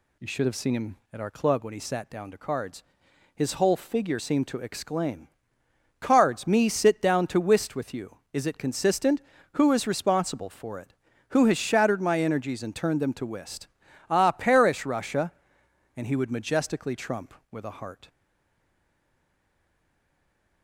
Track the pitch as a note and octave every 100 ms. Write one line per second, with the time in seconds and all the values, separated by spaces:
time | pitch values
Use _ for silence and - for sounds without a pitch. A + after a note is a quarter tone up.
0 | _ _ A#2 - C3+ - C3+ A#2+ G#2+ F#2+
1 | _ A#2 G#2 - D3+ C3 A2 G#2+ - B2
2 | G#2+ A2+ G2+ F#2 - C#3+ G2 - _ _
3 | _ _ _ - D3 - F#3+ F3+ - A#3
4 | G3 B2 - D3 C3 B2 B2 - - D#3
5 | D#3+ F2+ D#2 _ _ _ _ _ _ _
6 | - B3+ E3+ - - A3 A3+ - G#3+ -
7 | F#3 F#3 F3+ F3+ F3 G#3+ - C3+ - A#2+
8 | G2 - _ C#3+ C#3+ - C3 - G3 F#3+
9 | C4+ C#4+ _ _ _ - D4 B3+ A3+ F#3+
10 | - F#3 F3 C3 F#2+ - A2+ G2 - _
11 | _ _ _ C4+ A#3 G3+ - A3 G#3+ G3
12 | F3+ E3 D#3+ D3+ C3 A#2 A2+ - E3 D#3
13 | C#3 B2 A#2+ G#2+ - - - _ _ -
14 | _ E3+ F#3 - A#3 C4 A3 C#3+ C#3 A#2
15 | - C#3 E3+ _ _ _ _ _ _ -
16 | A#2 C#3 A#2+ A#2+ - D#3 - D#3 C#3 B2
17 | - A#2 F2+ - _ A2+ G#2+ - G2+ F2+
18 | - _ _ _ _ _ _ _ _ _
19 | _ _ _ _ _ _ _ _ _ _
20 | _ _ _ _ _ _